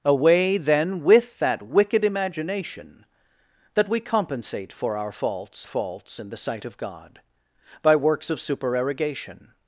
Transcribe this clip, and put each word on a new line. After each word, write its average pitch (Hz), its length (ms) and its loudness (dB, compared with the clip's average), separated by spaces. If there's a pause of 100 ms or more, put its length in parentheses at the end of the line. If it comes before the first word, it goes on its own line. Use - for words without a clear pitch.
Away, 165 540 4
then, 156 460 0
with 220 360 6
that 127 220 0
wicked 196 420 2
imagination, 185 1000 -6 (720)
that 202 140 2
we 226 100 0
compensate 127 760 -4
for 110 240 -4
our 104 140 -6
faults 104 560 -6
faults 101 580 -8
in 104 100 -12
the 110 60 -8
sight 113 280 -4
of 117 140 -12
God 85 420 -12 (640)
by 156 140 6
works 151 340 0
of 156 100 -2
supererogation 131 1120 -4 (140)